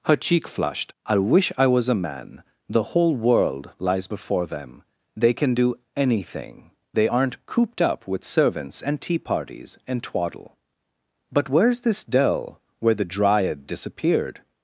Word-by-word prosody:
her 155 - +5
cheek 170 +2 +1
flushed, - - -4
"I 105 - +2
wish 125 - +4
I 135 0 +5
was 125 -1 +3
a 125 - +4
man. 75 - -7 0.2
The 115 - +2
whole 170 +8 +2
world 115 - +1
lies 95 0 -1
before 90 -3 -3
them. 70 -5 -11 0.3
They 115 +2 +4
can 130 0 +1
do 125 0 +2 0.2
anything. 115 - -3 0.2
They 110 0 +4
aren't 125 +2 0
cooped 235 -4 -1
up 170 - +1
with 95 -1 -4
servants 70 - 0
and 145 +1 -2
tea 170 -1 -1
parties - - -6
and 125 -2 -3
twaddle. 85 -1 -5 0.7
But 145 -1 +1
where's 235 - +4
this 225 -4 0
dell 130 +2 0 0.2
where 115 -1 +3
the 105 -1 -2
Dryad 95 -6 +1
disappeared?" - - -2
120 Hz, 155 wpm, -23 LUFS, 95-145 Hz, 0.7 s, her